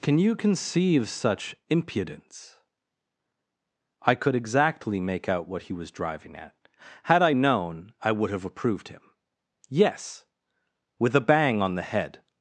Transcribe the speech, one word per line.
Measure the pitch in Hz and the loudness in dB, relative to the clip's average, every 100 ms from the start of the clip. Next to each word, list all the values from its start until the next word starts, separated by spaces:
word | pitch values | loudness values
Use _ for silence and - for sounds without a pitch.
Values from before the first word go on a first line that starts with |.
Can | - 151 | 2 2
you | 202 | 2
conceive | 226 214 185 - 170 185 151 107 | 2 0 0 -2 0 4 2 0
such | - 120 98 - - _ | -2 -2 -2 -6 -14 _
impudence? | 165 165 104 85 76 _ - - _ _ _ _ _ _ _ _ _ _ _ _ _ _ _ | -2 0 -4 -4 -10 _ -20 -20 _ _ _ _ _ _ _ _ _ _ _ _ _ _ _
I | - | 0
could | 123 143 | 2 2
exactly | 127 110 127 151 151 113 98 | 0 0 2 2 0 -4 -2
make | 92 92 - | -2 -4 -2
out | 90 82 | -4 -4
what | 92 | -10
he | - | -8
was | 90 82 | -10 -10
driving | - 85 78 - 76 | -8 -8 -8 -14 -18
at. | 76 _ _ _ - - | -18 _ _ _ -20 -16
Had | - 175 | 2 4
I | 170 | 6
known, | 127 139 117 85 82 98 _ | 4 2 2 -2 -8 -16 _
I | 110 | -2
would | 107 104 | 0 -2
have | 98 | -2
approved | 92 - 123 92 - | -8 -4 -4 -4 -10
him. | - _ _ _ _ _ _ _ | -20 _ _ _ _ _ _ _
Yes! | 139 202 - - - _ _ _ _ _ _ _ _ | 0 0 0 -16 -18 _ _ _ _ _ _ _ _
With | 117 | 2
a | 139 | 2
bang | 117 151 147 107 | 4 4 4 2
on | 95 90 | 0 -2
the | |
head. | 85 107 76 - _ _ | -2 -4 -4 -10 _ _